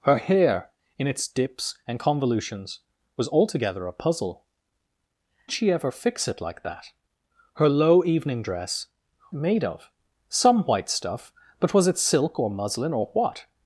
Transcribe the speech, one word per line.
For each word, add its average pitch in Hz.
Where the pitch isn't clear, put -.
Her 139
hair, 151
in 135
its 139
dips -
and 120
convolutions, 117
was 123
altogether 113
a 90
puzzle. -
"She 208
ever 165
fix -
it -
like 85
that?" -
Her 151
low 160
evening 147
dress 90
"made 165
of -
some 240
white 104
stuff, -
but -
was 185
it 175
silk 151
or 113
muslin 104
or 107
what?" -